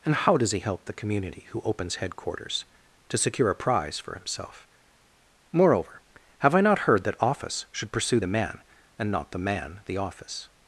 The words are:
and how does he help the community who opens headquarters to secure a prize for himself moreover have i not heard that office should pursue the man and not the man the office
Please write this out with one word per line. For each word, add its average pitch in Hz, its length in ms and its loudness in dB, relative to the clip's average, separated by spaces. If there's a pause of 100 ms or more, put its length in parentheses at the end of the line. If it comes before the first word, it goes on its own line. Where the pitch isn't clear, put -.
and 151 120 2
how - 220 4
does 117 140 2
he 101 80 -2
help 95 260 -4
the - 140 -10
community 104 520 -4
who 113 120 -6
opens 90 320 -4
headquarters - 680 -8 (440)
to - 80 -2
secure 120 320 2
a 90 60 0
prize 85 440 -2
for - 160 -10
himself - 520 -12 (840)
moreover 160 500 4 (380)
have 143 160 4
i 190 60 8
not 202 180 4
heard 101 240 4
that 104 160 -2
office - 520 -2
should - 200 -8
pursue - 280 0
the 98 100 2
man 98 320 -2 (380)
and 104 140 -2
not 82 220 -4
the 92 60 -4
man 95 480 -4
the 92 100 -4
office - 520 -8 (200)